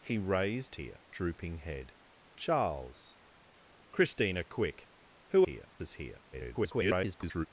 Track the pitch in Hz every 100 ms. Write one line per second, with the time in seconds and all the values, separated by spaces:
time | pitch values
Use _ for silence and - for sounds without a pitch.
0 | - 113 95 95 98 120 131 - 64 -
1 | - - 87 82 85 82 78 69 64 -
2 | - - - - - 156 101 71 64 -
3 | - - - - - - - - - -
4 | 180 - 104 90 - - 90 - - -
5 | - - - 190 185 65 - - - -
6 | 65 - - 67 62 62 - 110 98 92
7 | 95 - 85 87 80